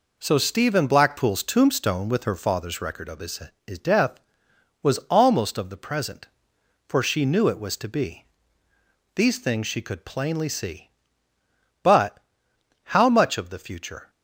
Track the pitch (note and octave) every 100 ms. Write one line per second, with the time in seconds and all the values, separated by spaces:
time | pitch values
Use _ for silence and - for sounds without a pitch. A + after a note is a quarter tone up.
0 | _ _ - D3 - A3+ A#3+ F#3+ C3+ C#3+
1 | D3 - A2 G2 - A#3 C#4 - G#2+ F#2
2 | G2+ B2 - F#2 A2 F2+ E2+ - E2 -
3 | D#2+ D#2 E2+ - D#2 _ - F2+ - G#3
4 | C3+ - _ _ _ _ _ _ D3 -
5 | _ F#3+ C4 F3 G#2 - F#2+ G2 - D3+
6 | B2 - - _ _ _ _ _ _ C#3+
7 | - D#3 C3+ F3+ F#3+ G#2+ G2+ - G#2+ D3
8 | G2+ - _ _ _ _ _ _ _ _
9 | _ - A#3+ A#3+ C3 A2 G#2+ A#2 - F#2+
10 | - - C#3+ D#3+ D#3 - F#2+ D2+ _ _
11 | _ _ _ _ _ _ _ _ F3 F#3+
12 | G#2 _ _ _ _ _ _ _ - F3+
13 | B3 A#3 - - F2+ F#2 - F2+ - C#2+
14 | - _